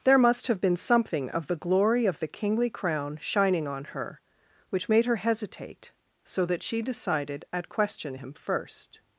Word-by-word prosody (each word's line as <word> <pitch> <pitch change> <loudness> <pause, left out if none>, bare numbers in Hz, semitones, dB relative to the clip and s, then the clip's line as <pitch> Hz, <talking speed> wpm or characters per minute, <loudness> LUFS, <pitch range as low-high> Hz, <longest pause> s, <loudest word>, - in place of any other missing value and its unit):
There 270 +1 +8
must 240 -1 +5
have 230 -6 +1
been 180 -2 +3
something 175 - +2
of 165 -4 -3
the 175 - 0
glory 200 +8 +3
of 190 - +1
the 160 - -2
kingly 220 +7 0
crown 155 -7 -3
shining 185 -3 +2
on 140 0 -5
her, - - -8 0.5
which 190 +1 -2
made 225 +2 +6
her 240 -1 +2
hesitate 220 +1 -4 0.3
so 185 - -1
that 175 -1 -2
she 230 0 -2
decided 160 - -3
at 180 -1 -4
question 205 - -2
him 130 +1 -11
first. - - -6
190 Hz, 175 wpm, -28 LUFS, 160-230 Hz, 0.5 s, There